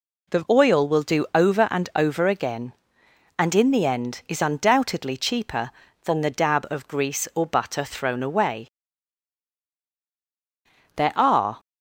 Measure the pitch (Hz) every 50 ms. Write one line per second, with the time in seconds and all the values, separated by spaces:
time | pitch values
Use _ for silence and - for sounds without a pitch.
0 | _ _ _ _ _ _ - 175 160 - 226 262 285 269 185 147 143 143 156 151
1 | 147 - 160 151 147 - - 160 170 196 190 208 226 - - 180 175 - _ -
2 | 156 151 139 170 175 190 202 190 151 127 117 113 120 123 - _ _ _ _ _
3 | _ _ _ _ _ _ _ - 175 170 165 196 233 262 269 240 165 135 127 123
4 | 120 123 123 - _ - 165 - 165 151 147 143 - 208 240 269 254 - - 165
5 | - 131 131 131 - - 247 240 220 - - 120 117 131 _ - - _ _ _
6 | _ - 165 156 151 151 - - 165 151 151 147 - - 151 143 - - - 139
7 | 139 139 143 - - - _ 165 165 156 - 127 117 - - 147 143 - - -
8 | 139 131 123 123 131 135 156 208 208 156 113 110 117 _ _ _ _ _ _ _
9 | _ _ _ _ _ _ _ _ _ _ _ _ _ _ _ _ _ _ _ _
10 | _ _ _ _ _ _ _ _ _ _ _ _ _ _ _ _ _ _ _ -
11 | 147 151 - - 247 277 220 131 101 104 110 - _ _ _ _